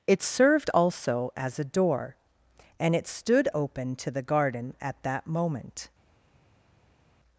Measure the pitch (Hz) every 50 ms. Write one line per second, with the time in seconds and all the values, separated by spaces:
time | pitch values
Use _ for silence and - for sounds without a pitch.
0 | _ - 196 190 - - - - 254 277 302 302 - - - 175 175 180 - -
1 | - - 120 120 123 127 _ - 131 131 123 - 151 131 - 190 190 175 143 123
2 | 123 131 - _ _ _ _ _ _ _ _ - - _ _ _ 156 165 165 165
3 | - - - - - - 233 269 285 - - 151 147 139 _ 135 127 127 131 -
4 | - 147 123 139 127 - 151 151 147 139 120 120 120 127 - _ - 139 - _
5 | - 131 131 131 _ 165 160 165 175 165 147 110 - - _ - - - _ _
6 | _ _ _ _ _ _ _ _ _ _ _ _ _ _ _ _ _ _ _ _
7 | _ _ _ _ _ _ _